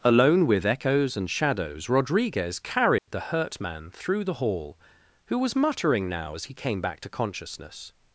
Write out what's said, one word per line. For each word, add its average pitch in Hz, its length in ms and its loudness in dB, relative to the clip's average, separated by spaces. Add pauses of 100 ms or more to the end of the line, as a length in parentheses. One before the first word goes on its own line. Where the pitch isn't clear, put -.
Alone 135 440 6
with 98 180 4
echoes 135 500 0
and 95 140 -2
shadows 85 580 -2
Rodriguez 131 680 0
carried 202 540 0
the 98 80 -4
hurt - 420 -4
man 82 300 -8
through 202 320 -2
the 160 180 -4
hall, 87 340 -2 (520)
who 233 100 -2
was 254 200 0
muttering 151 520 2
now 80 280 -4
as 85 120 -8
he 131 80 -14
came 104 280 -2
back 90 200 -4
to - 80 -12
consciousness. - 840 -8 (200)